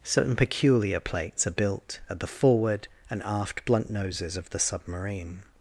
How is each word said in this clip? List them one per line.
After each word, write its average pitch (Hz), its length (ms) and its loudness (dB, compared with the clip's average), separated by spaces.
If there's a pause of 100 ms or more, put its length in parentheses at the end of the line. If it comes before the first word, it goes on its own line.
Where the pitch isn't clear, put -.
Certain 131 320 2
peculiar 107 640 4
plates - 460 -4
are 90 60 -2
built 98 580 -2
at 90 140 -6
the - 60 -4
forward 113 640 4 (200)
and 101 140 -4
aft 104 420 -4
blunt 113 240 2
noses 92 480 -4
of 90 140 -8
the 98 80 -6
submarine. 90 840 -6 (180)